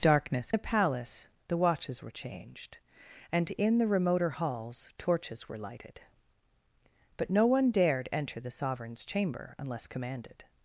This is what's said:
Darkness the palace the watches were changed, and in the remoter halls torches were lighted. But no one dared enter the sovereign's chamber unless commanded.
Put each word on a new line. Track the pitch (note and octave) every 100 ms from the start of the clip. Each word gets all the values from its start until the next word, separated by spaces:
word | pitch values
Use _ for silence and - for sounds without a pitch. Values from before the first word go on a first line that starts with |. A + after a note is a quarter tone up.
Darkness | D#3+ D3+ - B2+ -
the | A3
palace | - A3+ F3+ B2+ A#2+ - - _ -
the | E3+
watches | F3 D#3+ - B2
were | A2+
changed, | - - F#2+ A2+ B2 - - _ - - - -
and | E3+ E3+
in | - G#3+ A#3
the | A3+
remoter | G3 F3+ F3+ E3+
halls | C#3+ D#3+ A#2+ A2+ B2 - -
torches | - E3+ - A2+ -
were | A2
lighted. | G2+ A#2+ - - - _ _ _ _ _ _ _ _ _ _ -
But | -
no | F#3+ A#3
one | C4+ C4
dared | G#3+ F3 C3 B2
enter | D3+ C#3+ -
the | B2
sovereign's | - C3+ B2+ A#2 A#2 -
chamber | G3+ G3 A#2+ - -
unless | C3+ A#2 -
commanded. | C3 B2 C3 A2 - - _